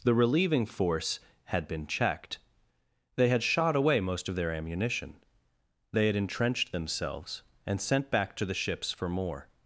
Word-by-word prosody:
The 120 Hz, -2 st, +5 dB
relieving 135 Hz, +3 st, +4 dB
force 95 Hz, -8 st, -1 dB, 0.3 s
had -, -, -2 dB
been 80 Hz, -2 st, -6 dB
checked. -, -, -1 dB, 0.8 s
They 125 Hz, -1 st, +6 dB
had 125 Hz, -2 st, +3 dB
shot 165 Hz, +4 st, +4 dB
away 145 Hz, +1 st, +5 dB
most 90 Hz, -2 st, -3 dB
of 95 Hz, -, -4 dB
their 85 Hz, -2 st, -1 dB
ammunition. 85 Hz, +9 st, -3 dB, 0.8 s
They 110 Hz, 0 st, +4 dB
had 105 Hz, -, +2 dB
entrenched 120 Hz, +5 st, 0 dB
themselves 80 Hz, -3 st, -4 dB, 0.2 s
and 100 Hz, 0 st, -2 dB
sent 135 Hz, 0 st, +1 dB
back -, -, +1 dB
to -, -, -1 dB
the -, -, -3 dB
ships -, -, -1 dB
for 90 Hz, -, -3 dB
more. 90 Hz, -1 st, -4 dB
110 Hz, 160 wpm, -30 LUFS, 90-125 Hz, 0.8 s, They